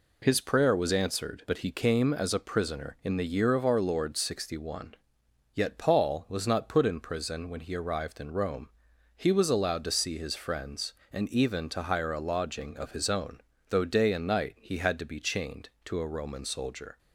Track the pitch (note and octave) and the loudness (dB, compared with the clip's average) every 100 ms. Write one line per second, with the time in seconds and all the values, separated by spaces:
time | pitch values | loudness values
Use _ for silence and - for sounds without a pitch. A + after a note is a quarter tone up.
0 | _ _ - B2+ - C3 C#3 F#2+ F2 F#2+ | _ _ 4 4 4 4 6 4 4 4
1 | F#2+ - D#2 - - F2+ F#2 - A#2 A#2 | 2 -2 -6 -10 -4 -2 -2 0 2 4
2 | C3 D3 F#2 G2 - A2+ E2 D2 C#2+ - | 4 2 0 -2 0 0 0 -4 -10 -6
3 | - F#2 F2 F2+ A2+ B2+ B2+ A#2 F#2 D#2+ | -2 -2 0 2 2 4 2 2 2 0
4 | D#2 D2+ - - - D#2+ D#2 F#2 E2 - | 0 -2 -4 -6 -8 -8 -8 -10 -12 -18
5 | _ _ _ _ _ - G2+ - - D#3+ | _ _ _ _ _ -2 -2 0 4 4
6 | D#2 D#2 - G2 G#2 A2+ - D#3 B2 E2 | 4 -2 -6 -4 2 0 4 2 2 -2
7 | - D#2+ D#2 E2 E2+ E2+ D#2+ F2+ E2+ D#2+ | -6 -6 -4 -6 -6 -8 -6 -4 -2 -2
8 | D#2 - D2 F2 G2 C2 B1+ _ _ _ | -4 -8 -4 -2 -2 -4 -12 _ _ _
9 | _ _ E3+ G3 E3+ A2+ F#2 E2+ D#2+ - | _ _ 4 4 4 4 2 0 0 -2
10 | F2+ D#2+ D#2+ - - D#2 C#2 D2 - - | -2 -4 -6 -6 -4 -4 -6 -8 -10 -12
11 | _ - G#2 A#2+ C3 F#2 D#2+ F2+ E2+ F2+ | _ -4 0 2 2 0 -4 -6 -2 0
12 | E2 D#2 D#2+ F2 F2+ - C#2+ - C#2+ D#2 | 0 -2 -2 -2 -2 -6 -10 -10 -8 -4
13 | F2+ G2+ D2+ - _ _ _ G2 E2+ A2 | 0 0 -2 -12 _ _ _ 0 4 4
14 | A2 F2 E2+ G#2 D2 - - F2+ F2+ E2 | 4 2 0 0 0 -8 -8 0 0 0
15 | E2 D2+ - G#2 D2 - - _ - F2 | -6 -6 -4 -4 -4 -10 -16 _ -6 -4
16 | D#2+ D#2 D2 C#2 C#2 - C2 - C#2+ - | -4 -4 -6 -8 -8 -6 -6 -8 -16 -18
17 | _ | _